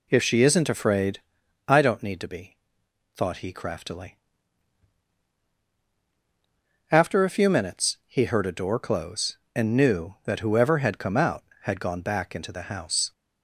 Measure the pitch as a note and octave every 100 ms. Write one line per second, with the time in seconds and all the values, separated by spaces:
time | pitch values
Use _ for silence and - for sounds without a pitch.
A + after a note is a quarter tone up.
0 | _ B2+ - A#2 C3+ F3+ C#3+ A2+ A2 G2+
1 | G2 G2 _ _ _ _ - C#3 C#3 G#2
2 | G#2 F2+ - F2 F2+ _ _ _ _ _
3 | _ - F#2+ E2 F#2 - F2 E2+ - F2
4 | F#2 _ _ _ _ _ _ _ _ _
5 | _ _ _ _ _ _ _ _ _ _
6 | _ _ _ _ _ _ _ _ _ D#3+
7 | E3+ G3+ F#3+ - G3 D#3 F#2 - - -
8 | _ - A2+ A2 F#2 E2 F#2+ A#2 - G2
9 | E2 - - - _ - A2 A#2+ C#3 F2+
10 | E2+ - - G2 A2 G#2+ B2 D#3+ C3 F#2
11 | G2+ A2 D#3 D2 _ _ - G2 F#2 F2
12 | F#2 G#2 F2+ F2+ - F2+ F2+ G2 E2+ -
13 | - _ _ _